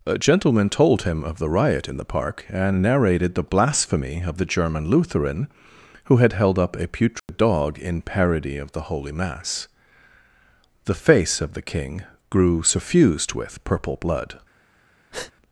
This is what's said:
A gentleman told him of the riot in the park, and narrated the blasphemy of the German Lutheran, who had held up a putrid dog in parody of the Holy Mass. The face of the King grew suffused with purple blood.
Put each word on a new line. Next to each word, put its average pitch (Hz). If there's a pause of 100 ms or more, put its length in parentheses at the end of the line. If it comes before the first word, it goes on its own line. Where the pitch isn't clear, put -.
A 87
gentleman 131
told 147
him 80
of 78
the 80
riot 92
in 67
the 67
park, -
and 95
narrated 92
the 87
blasphemy 87
of 85
the 92
German 80
Lutheran, 95 (580)
who 131
had 117
held 95
up 90
a 85
putrid -
dog 78
in 85
parody 80
of 71
the -
Holy 71
Mass. 82 (1160)
The 95
face 113
of 76
the -
King 76 (300)
grew 87
suffused 95
with -
purple -
blood. 78 (1120)